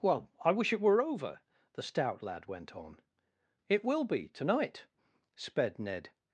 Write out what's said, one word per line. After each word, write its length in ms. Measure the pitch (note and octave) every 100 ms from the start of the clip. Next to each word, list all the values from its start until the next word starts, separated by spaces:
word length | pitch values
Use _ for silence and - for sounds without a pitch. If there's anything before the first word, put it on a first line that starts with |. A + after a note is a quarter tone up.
"Well, 300 | G3 C#3 - _
I 80 | E3
wish 220 | G3+ -
it 80 | A3
were 200 | G#3 G#3
over," 400 | D#4 B3 A#2 C#2 _ _ _
the 100 | -
stout 400 | - - B2+ F#2+
lad 260 | G2+ F2 -
went 260 | F#2 E2+
on. 260 | F#2 D#2+ D#2 _ _ _ _ _ _ _
"It 160 | G3+
will 220 | A#3 D#4 C4
be, 240 | C3 -
to 140 | - C#3+
night," 400 | B3+ - - - _ _ _ _ -
sped 420 | - - A#2 -
Ned. 320 | G#2 F#2 - _ _